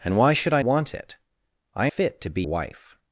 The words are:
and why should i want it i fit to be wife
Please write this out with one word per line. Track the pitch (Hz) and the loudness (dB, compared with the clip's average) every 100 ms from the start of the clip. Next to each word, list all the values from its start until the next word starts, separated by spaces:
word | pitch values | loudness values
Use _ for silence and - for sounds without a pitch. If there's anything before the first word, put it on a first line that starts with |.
and | 87 98 | 0 4
why | 135 | 4
should | 151 170 | 4 2
i | 147 | 2
want | 120 143 151 | 2 0 -2
it | - - - _ _ _ _ _ | -8 -14 -20 _ _ _ _ _
i | - 131 | -4 -2
fit | - 185 - | 0 -2 -2
to | 90 | -6
be | 95 | -4
wife | 85 82 - - - - _ | -4 -4 -6 -12 -20 -20 _